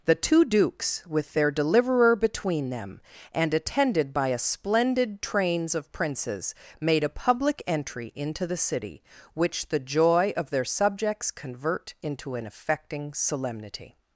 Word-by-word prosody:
The 165 - +6
two 325 - +5
dukes, 215 -6 +1
with 155 -3 -3
their 150 -1 +3
deliverer 235 - +5
between 190 - -1
them, 100 -6 -9 0.3
and 165 -1 0
attended 160 - +1
by 140 -2 +1
a 125 -1 -1
splendid 225 - +1
trains 170 -4 0
of 155 -2 -5
princes, 135 - -3 0.2
made 155 -1 +2
a 150 - +1
public 275 - 0
entry 140 -8 -4
into 155 +6 -4
the 180 +1 -4
city, - - -2 0.3
which 170 +2 -1
the 155 - -1
joy 165 +8 +3
of 165 -5 -3
their 130 -3 -1
subjects 205 - 0
convert 140 +5 -5
into 140 -3 -7
an 115 -2 -7
affecting 145 +5 -5
solemnity. 125 -8 -3
160 Hz, 145 wpm, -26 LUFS, 140-200 Hz, 0.3 s, The